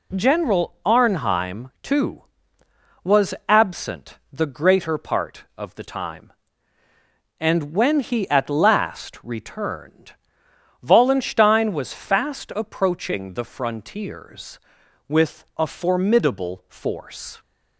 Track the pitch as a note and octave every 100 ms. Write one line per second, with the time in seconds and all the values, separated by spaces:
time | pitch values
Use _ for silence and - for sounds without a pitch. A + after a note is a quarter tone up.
0 | _ F#3+ A3+ E4 D4+ F#3 - _ F#3 A#3+
1 | A#3+ F3+ A#2+ F2+ F2+ G2 B2+ _ - C#4+
2 | D#3 - _ _ _ _ _ _ _ _
3 | F3+ G#3 G3 - - G#3+ G#3 F3 - D#2+
4 | - - _ C#3 D#3 B2+ E3+ F#3+ - D3+
5 | - A2 D#2+ - - - G2+ - - G2+
6 | F2 D#2+ - _ _ _ _ _ _ _
7 | _ _ _ _ D#3+ E3 D3 E3 B3+ D4+
8 | A#3 A#3 G3 C#3+ C3+ D3 G3+ F3+ E2+ -
9 | - - A#2+ A2+ - - F#3+ E2 D2 _
10 | - - _ _ _ _ _ _ B2 G3+
11 | B3+ C4+ - - G#3+ A3 A3 E3 B2+ -
12 | - G3 C#4+ C#4 - - G#3 - F#3 F3+
13 | - G2+ F#2+ F#2 A#2+ - A#2+ A2+ - G#3
14 | F#3+ E2+ - - - - _ _ _ _
15 | _ D#3 D#3+ - _ - D#3 - F3 F3+
16 | G3 A#3 D#3 G2 F2+ F#2 _ - B2+ F2
17 | - - - - _ _ _